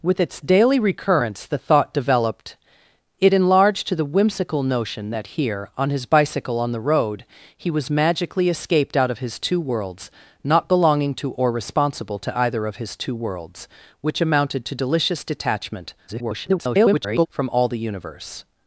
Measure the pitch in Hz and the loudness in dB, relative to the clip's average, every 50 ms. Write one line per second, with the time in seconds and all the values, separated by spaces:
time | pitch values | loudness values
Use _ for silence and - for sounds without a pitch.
0 | - 170 185 - 180 - - - - 139 185 190 226 254 277 262 214 202 180 - | 0 0 0 0 0 -2 -2 -12 0 2 4 6 6 4 4 4 2 0 0 0
1 | - - 185 147 120 110 101 - - - 151 131 _ - 160 147 131 - - 147 | 0 2 2 2 2 0 -4 -8 -6 -6 -6 -6 _ 4 4 4 4 2 -2 -2
2 | 123 135 131 123 113 113 110 _ _ - - _ _ _ _ _ _ _ _ _ | 2 2 2 4 2 0 -2 _ _ -20 -20 _ _ _ _ _ _ _ _ _
3 | _ _ _ _ 185 190 190 190 185 180 190 185 196 208 202 - - - 185 156 | _ _ _ _ 4 4 4 6 4 6 6 6 6 4 2 -2 -6 -4 -2 -2
4 | 156 143 147 190 214 220 - - 180 - - 143 135 131 127 123 113 - - 117 | -2 0 2 2 2 2 0 -2 -4 -2 -2 -2 0 0 0 0 -2 -4 -6 -8
5 | 104 104 117 113 104 - - - 143 117 104 101 101 - _ - 139 143 143 135 | -6 -6 -6 -6 -8 -6 -4 -2 -2 -2 -2 -4 -6 -8 _ -4 -2 -2 -2 -4
6 | 127 _ 160 151 151 143 - 147 - - 120 117 120 120 120 113 110 143 156 151 | 0 _ 4 4 4 2 -2 -6 -4 -4 -4 -2 -2 -2 -4 -4 -2 0 2 2
7 | 120 107 107 101 - _ - - - - _ _ - 180 151 151 135 - 151 151 | 0 0 -4 -8 -12 _ -20 -20 -20 -20 _ _ -6 -2 -2 -2 -2 -2 0 2
8 | 151 165 165 - 180 - - 185 180 175 170 - - - 175 156 139 - - 143 | 2 2 0 -2 -4 -4 -2 0 0 0 0 -2 -2 0 2 2 2 2 0 0
9 | 131 123 120 - 131 117 - - - - 180 175 160 135 123 110 101 95 90 90 | 0 0 -2 -4 -6 -8 -8 -8 -4 -2 -2 -2 -2 -2 -2 -2 -4 -6 -8 -12
10 | - - _ - - _ _ _ - 139 156 170 - _ 185 180 175 156 147 147 | -18 -20 _ -20 -20 _ _ _ 0 2 2 2 4 _ 2 4 6 4 4 4
11 | 143 143 131 - - 135 - - 127 123 117 117 104 - - 151 143 143 139 - | 0 -2 -2 -4 -6 -6 -2 0 0 0 0 -2 -6 -2 0 0 0 0 -2 -6
12 | 110 - 104 101 - - - 120 123 123 113 113 107 107 104 - 117 101 - - | -8 -8 -8 -6 -6 -6 -2 0 -2 0 0 -2 -4 -4 -6 -8 -10 -10 -10 -10
13 | - - 123 113 117 107 92 87 82 82 87 - - _ - - - - _ _ | -8 -8 -6 -6 -6 -6 -6 -8 -10 -14 -16 -18 -20 _ -20 -20 -20 -20 _ _
14 | - 156 151 - 170 160 151 147 143 139 - 131 120 - 139 - 135 127 151 165 | -6 -6 -2 0 0 2 2 2 2 0 -2 -6 -6 -6 -6 -4 -2 0 0 0
15 | - - 180 - - - 151 _ - 131 110 104 - - 113 95 87 - - _ | 0 0 -4 -4 -4 -8 -8 _ -2 -2 -2 -2 -4 -10 -10 -12 -12 -14 -20 _
16 | _ - 104 117 120 113 95 - - - 190 165 - 127 117 190 220 196 202 147 | _ -10 -8 -6 -4 -4 -6 -6 -2 -2 -2 0 0 0 2 4 4 4 4 2
17 | - 101 107 139 170 _ _ - 135 123 - 123 123 113 120 113 113 110 104 92 | 0 -2 0 0 0 _ _ -6 -4 -2 0 0 0 0 0 -2 -4 -4 -4 -6
18 | 80 82 73 85 - - - - - _ _ _ _ | -8 -10 -12 -12 -16 -16 -16 -18 -18 _ _ _ _